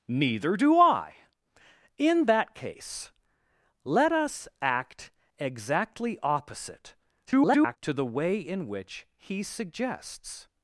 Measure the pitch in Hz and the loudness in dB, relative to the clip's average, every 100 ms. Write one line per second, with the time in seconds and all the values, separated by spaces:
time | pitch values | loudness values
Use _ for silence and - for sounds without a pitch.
0 | - 127 139 110 147 196 294 330 339 101 | -4 0 0 0 -2 2 4 8 6 6
1 | 76 - _ _ _ _ - _ _ - | -4 -18 _ _ _ _ -20 _ _ 0
2 | 302 339 240 220 - - 113 - - - | 2 4 4 2 0 -8 -12 -12 -14 -14
3 | - _ _ _ _ _ _ _ - 180 | -14 _ _ _ _ _ _ _ 0 2
4 | 311 320 302 - - _ 139 123 127 - | 4 2 -2 -6 -16 _ -2 -2 -4 -16
5 | - _ _ _ 139 123 107 160 220 - | -20 _ _ _ -8 -6 -2 -2 -2 -6
6 | 233 214 143 147 - - - 85 - _ | -6 -4 -2 -2 -4 -14 -14 -16 -20 _
7 | _ _ - 262 285 - - - - 135 | _ _ 0 4 6 4 2 0 -4 -2
8 | 131 117 170 208 156 190 127 101 95 - | -2 -2 -2 -2 -4 -8 -6 -8 -8 -18
9 | _ _ - 196 202 - 190 - 254 - | _ _ -10 -8 -6 -8 -10 -6 -6 -6
10 | - - - - - _ | -12 -16 -16 -18 -20 _